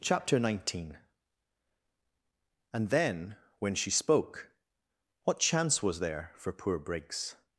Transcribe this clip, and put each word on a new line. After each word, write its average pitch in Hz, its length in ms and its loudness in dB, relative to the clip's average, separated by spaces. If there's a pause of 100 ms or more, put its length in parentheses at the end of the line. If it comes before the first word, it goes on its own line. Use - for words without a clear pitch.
Chapter - 360 2
nineteen 92 580 -2 (1700)
And 110 160 -2
then 104 480 0 (240)
when 98 160 0
she - 140 -2
spoke... - 640 2 (720)
what - 160 2
chance 160 440 2
was 87 160 0
there 80 360 -4
for - 180 -6
poor 90 260 -2
Briggs? - 560 -8 (240)